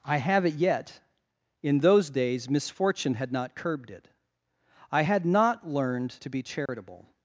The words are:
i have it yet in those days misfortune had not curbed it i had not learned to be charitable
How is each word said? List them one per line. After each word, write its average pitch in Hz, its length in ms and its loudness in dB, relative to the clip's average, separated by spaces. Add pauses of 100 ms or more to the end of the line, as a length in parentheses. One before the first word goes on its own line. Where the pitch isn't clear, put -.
i 143 140 0
have 180 280 2
it 156 100 0
yet 147 440 -2 (640)
in 143 180 2
those 180 300 6
days 123 400 0
misfortune 147 640 0
had 123 160 -6
not 127 240 -4
curbed 139 360 -6
it - 180 -18 (840)
i 151 120 2
had 180 240 2
not 214 420 2
learned 127 520 -2
to 135 100 -12
be 131 120 -4
charitable 104 640 -8 (180)